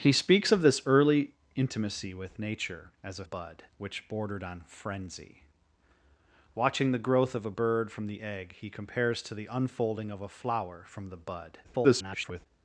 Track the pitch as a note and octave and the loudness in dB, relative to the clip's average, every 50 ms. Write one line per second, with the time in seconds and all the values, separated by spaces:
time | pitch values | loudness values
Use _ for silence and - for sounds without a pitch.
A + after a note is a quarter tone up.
0 | - C#3+ C3+ - - - F#3 G3+ G3 - A3+ F#3+ D#3+ D3 - - - C#3 C3+ C#3 | 6 6 4 4 6 4 4 4 6 4 4 8 8 6 6 6 2 6 6 6
1 | C#3+ D3 D3 D3 - - _ _ _ _ _ C3+ C3 C3 - A2 A2 G#2 - - | 8 6 4 4 2 -2 _ _ _ _ _ 0 0 0 0 -4 -4 -4 -4 -6
2 | - G2 F#2 F#2 F#2+ F#2 - - G#2+ G#2+ A2 - - - F#2 D#2 E2 F2+ _ _ | -8 -8 -8 -10 -12 -12 -8 -8 -6 -6 -6 -6 -6 -10 -10 -14 -16 -20 _ _
3 | - G2 F#2 F#2+ F#2+ - - F#2 E2+ E2 E2 - - _ _ _ G#2 G2 - - | -14 -12 -12 -12 -10 -10 -8 -10 -10 -10 -14 -20 -20 _ _ _ -10 -8 -8 -10
4 | - _ A2 G#2+ G#2+ G2+ G2+ G2 F#2 F2+ F2+ F2 E2+ - - - - G2+ G2 G2 | -10 _ -6 -6 -6 -6 -6 -8 -8 -10 -10 -12 -16 -20 -20 -10 -8 -8 -6 -6
5 | F#2 F2+ - - - - - _ _ _ _ _ _ _ _ _ _ _ _ _ | -8 -10 -12 -14 -16 -18 -20 _ _ _ _ _ _ _ _ _ _ _ _ _
6 | _ _ _ _ _ _ _ _ _ _ _ A2 A#2+ C3+ - - C#3 C3 B2+ A#2 | _ _ _ _ _ _ _ _ _ _ _ 0 0 2 2 2 2 2 2 0
7 | A2 B2 C3 B2+ C3 B2+ - A#2 G#2 A2 F#2+ - A#2 A2+ A2+ A2+ A2+ G#2 - - | 2 2 4 4 4 2 0 -6 -6 -6 -4 -2 0 0 2 0 -2 -4 -6 -8
8 | G#2+ G#2 G#2 F#2 A2 G#2 G#2 F#2+ F#2 F2+ - - - G#2 - - G#2 - - B2+ | -8 -6 -8 -8 -8 -10 -8 -10 -12 -14 -14 -14 -14 -12 -10 -12 -12 -6 -2 0
9 | A#2+ A#2+ A#2 - - - A2+ G#2 G#2+ F#2 A#2 B2+ C3 B2 - - A#2+ A2 A2 G#2+ | 0 2 0 -2 -6 -10 -10 -10 -10 -6 -2 -2 -2 -2 0 -2 -2 -2 -2 -4
10 | G#2+ G#2 G#2 F#2+ G2+ G2+ - - - B2 A#2 A2+ G2+ F2+ F2 F2 F2+ - - - | -6 -8 -10 -10 -12 -14 -14 -8 -4 -2 -2 -2 -4 -6 -10 -16 -18 -16 -14 -12
11 | G2 F#2 F#2 F2 E2 - F2+ E2+ E2 D#2 - - _ - - C3 B2 C3+ A#2+ - | -12 -12 -12 -12 -10 -10 -10 -10 -10 -14 -18 -20 _ -6 -2 4 6 6 6 6
12 | G2 G2 F#2+ - - - A2 F2 - _ _ _ | 0 -8 -10 -10 -8 -8 -10 -12 -12 _ _ _